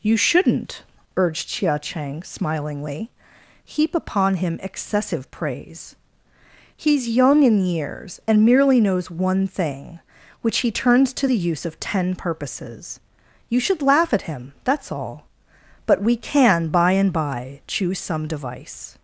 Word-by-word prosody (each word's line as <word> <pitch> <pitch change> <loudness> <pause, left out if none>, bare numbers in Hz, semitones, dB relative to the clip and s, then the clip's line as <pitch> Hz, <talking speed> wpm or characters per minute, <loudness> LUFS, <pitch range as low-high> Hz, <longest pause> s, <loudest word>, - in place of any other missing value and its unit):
"You 220 +1 +3
shouldn't," 340 - +2 0.3
urged 165 -4 0
Chia 150 - 0
Cheng 150 0 -7
smilingly, 150 - -5 0.5
"heap 305 +1 -1
upon 195 - 0
him 170 -2 -3
excessive 190 -5 -4
praise; - - -8 0.8
he's 295 -5 +1
young 255 +5 +5
in 220 -7 +5
years, 175 +1 -5
and 215 -1 +5
merely 255 +2 +6
knows 185 -3 0
one 185 +2 0
thing 165 -2 -6 0.4
which 230 - +1
he 240 -2 0
turns 250 +4 +3
to 275 - -1
the 255 -3 +2
use 170 -3 -3
of 160 -1 -6
ten 185 -2 -1
purposes; 170 -3 -8 0.5
you 245 +2 +2
should 330 +4 0
laugh 280 +1 +4
at 200 - +2
him, 140 -3 -10
that's 275 +1 -1
all; - - -8 0.6
but - - +3
we 235 +3 +3
can 230 - +3
by 175 +2 +4
and 195 -1 +3
by 140 -4 -4
choose 185 -2 -2
some 155 -2 -4
device." 145 -6 -9
190 Hz, 140 wpm, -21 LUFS, 160-240 Hz, 0.8 s, merely